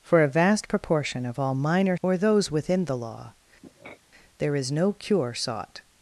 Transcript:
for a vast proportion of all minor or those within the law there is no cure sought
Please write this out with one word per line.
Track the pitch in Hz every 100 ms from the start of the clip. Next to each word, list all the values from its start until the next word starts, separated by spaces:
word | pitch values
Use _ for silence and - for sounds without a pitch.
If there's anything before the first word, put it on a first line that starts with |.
for | - 170
a | 147
vast | 151 180 214 -
proportion | 208 - 156 135 131
of | 123 120
all | 135
minor | 131 147 180 190 180
or | 185 185
those | 208 214 -
within | 151 147 185
the | 160 127
law | 117 113 117 - _ _ - _ - - _ - _ _
there | 147
is | 143 127
no | 147 190
cure | 196 - 196 120
sought | 113 - 110 - - _ _